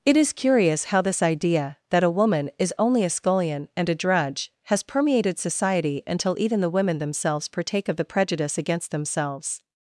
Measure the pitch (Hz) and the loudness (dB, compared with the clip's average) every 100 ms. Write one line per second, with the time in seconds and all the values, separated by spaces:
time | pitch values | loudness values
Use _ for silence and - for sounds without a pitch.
0 | - 294 294 - 262 254 175 156 - 196 | 4 4 2 0 2 4 4 2 0 0
1 | 185 185 170 160 175 165 139 147 _ 175 | 0 0 0 0 0 0 -2 -10 _ 2
2 | 175 175 220 160 143 - 185 - 226 247 | 2 2 2 2 -2 -2 -4 0 2 2
3 | 180 - 185 190 170 147 - - 170 165 | 0 0 0 2 0 -4 -6 -2 -2 0
4 | 185 180 139 139 - _ - 202 - 277 | 2 2 0 -4 -12 _ -4 -4 -2 0
5 | 294 254 202 170 175 - 190 185 156 143 | 2 2 2 -2 -6 -2 0 0 0 -4
6 | - 175 190 180 220 220 175 185 196 156 | -4 -2 -2 0 0 0 0 0 0 0
7 | 147 147 165 151 - - 170 202 - 165 | -4 -2 -2 -2 -4 -6 -4 -4 -2 -4
8 | 156 202 190 156 147 - 156 170 - 151 | -2 0 0 0 -2 -2 -2 -4 -4 -6
9 | 151 - 147 139 - - _ _ | -4 -4 -4 -6 -8 -10 _ _